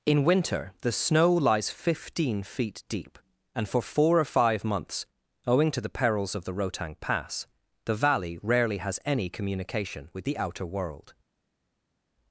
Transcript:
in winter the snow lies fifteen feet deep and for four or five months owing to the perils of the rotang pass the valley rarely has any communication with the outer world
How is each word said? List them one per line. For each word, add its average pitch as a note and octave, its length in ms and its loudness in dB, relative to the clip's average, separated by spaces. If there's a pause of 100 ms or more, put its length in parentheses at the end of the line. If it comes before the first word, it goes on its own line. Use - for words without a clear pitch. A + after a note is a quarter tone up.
in D3 160 6
winter C#3 580 2
the A#2+ 100 0
snow D#3+ 400 4
lies B2 380 4
fifteen C#3+ 720 -2
feet G#2+ 480 -6
deep - 300 -8 (340)
and A2 160 -4
for A#2+ 140 0
four D#3+ 380 2
or D3+ 40 0
five A2+ 380 2
months - 440 -4 (380)
owing C#3+ 280 4
to - 80 -4
the G2+ 80 -6
perils G#2+ 480 0
of F2 80 -6
the F#2 100 -6
rotang F#2 460 -4
pass - 480 -4 (360)
the A2 100 0
valley G#2+ 460 0
rarely A2+ 360 2
has F#2 280 -6
any B2+ 240 -2
communication G2 840 -6
with F#2 140 -8
the C#3+ 100 -2
outer F#2 300 -4
world E2+ 480 -8 (1160)